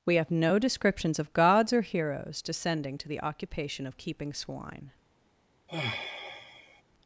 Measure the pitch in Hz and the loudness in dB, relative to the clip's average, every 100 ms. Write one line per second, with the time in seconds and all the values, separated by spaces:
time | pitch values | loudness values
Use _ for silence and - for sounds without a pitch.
0 | - 170 160 165 165 196 247 - 202 - | 4 2 4 4 4 4 2 2 0 2
1 | 165 156 151 - 170 208 220 240 196 180 | -2 0 -2 4 8 8 6 2 2 -2
2 | 151 135 - 151 - 165 175 160 139 139 | -2 -4 -8 -8 -6 -4 -2 -2 -4 -8
3 | 147 151 151 147 - - 147 - 135 - | -6 -4 -4 -6 -8 -6 -6 -6 -8 -8
4 | - 151 147 - - 135 - - 135 _ | -10 -6 -8 -8 -10 -10 -12 -14 -18 _
5 | _ _ _ _ _ _ _ 160 127 - | _ _ _ _ _ _ _ -6 -4 -4
6 | - - - - - - - _ _ _ | -8 -12 -14 -16 -20 -20 -20 _ _ _